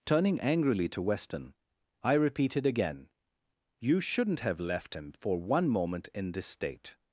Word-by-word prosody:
Turning 170 +4 +4
angrily 135 - +2
to 95 - -5
Weston 90 -9 -3 0.5
I 130 +5 +4
repeated 145 -1 +2
again, 85 - 0 0.7
"You 145 +10 +3
shouldn't 205 - 0
have 90 -2 -2
left 90 -1 -4
him 75 -2 -10
for 90 - -2
one 105 - +2
moment 90 -4 -1
in 95 -3 -5
this 95 +1 -2
state!" - - -3
105 Hz, 150 wpm, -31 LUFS, -, 0.7 s, Turning